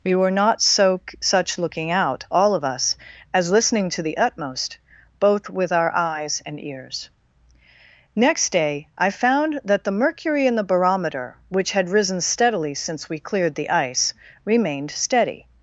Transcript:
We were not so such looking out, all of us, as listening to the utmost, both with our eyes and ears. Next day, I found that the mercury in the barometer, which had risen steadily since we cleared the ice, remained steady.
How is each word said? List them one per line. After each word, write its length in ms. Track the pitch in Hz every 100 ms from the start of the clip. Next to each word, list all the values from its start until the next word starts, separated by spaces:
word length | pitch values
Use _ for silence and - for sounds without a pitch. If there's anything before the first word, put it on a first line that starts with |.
We 120 | 185
were 160 | 185 190
not 320 | 190 208 -
so 360 | - - 190 185 - -
such 400 | - 190 180 -
looking 320 | 165 - 160
out, 340 | 180 160 127 -
all 240 | 170 208
of 80 | 185
us, 320 | 139 127 - - - - -
as 160 | 185 170
listening 400 | 208 220 220 185
to 100 | -
the 160 | 156 -
utmost, 640 | 233 - 143 131 - - _ - _ _
both 280 | 202 208 202
with 240 | 190 180
our 200 | 170 165
eyes 460 | - 170 151 151 -
and 160 | 156 147
ears. 480 | 147 131 127 - - _ _ _ _ _ _ _ - _ _
Next 360 | - 262 320 -
day, 360 | 180 151 143 156 -
I 140 | 190
found 480 | - 247 269 311 294
that 180 | 196 202
the 80 | 208
mercury 560 | 196 285 311 330 294 262
in 80 |
the 80 | 226
barometer, 720 | 190 180 185 190 160 143 123 - _
which 240 | 185 185
had 160 | 202 175
risen 320 | 208 190 185
steadily 540 | - - 233 185 151
since 340 | 139 - 156 -
we 100 | 160
cleared 380 | - 202 170 147
the 120 | 147
ice, 440 | 170 131 131 - - - -
remained 460 | - 233 160 139 147
steady. 580 | - - 247 175 - _ _